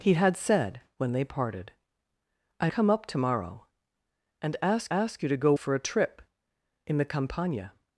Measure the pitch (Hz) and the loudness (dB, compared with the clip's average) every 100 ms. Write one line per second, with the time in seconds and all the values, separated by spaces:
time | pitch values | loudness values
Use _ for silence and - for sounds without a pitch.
0 | 202 165 190 170 - 202 104 - _ _ | 4 4 4 2 2 2 2 -6 _ _
1 | 127 127 139 139 120 95 98 _ _ _ | -2 0 -2 -2 -4 -4 -14 _ _ _
2 | _ _ _ _ _ _ 165 - 208 220 | _ _ _ _ _ _ -2 2 2 2
3 | - 143 127 120 87 92 _ _ _ _ | 0 -2 0 0 -4 -12 _ _ _ _
4 | _ _ _ _ 156 147 180 226 - 180 | _ _ _ _ -6 -2 0 0 -2 -2
5 | 220 - 143 139 147 143 - 135 - 220 | -2 -4 -2 2 2 2 0 -2 -2 0
6 | 165 - - _ _ _ _ _ - 147 | 0 -4 -20 _ _ _ _ _ -4 -2
7 | 143 151 135 - 180 123 95 _ _ | -2 -2 -4 -4 -4 -4 -8 _ _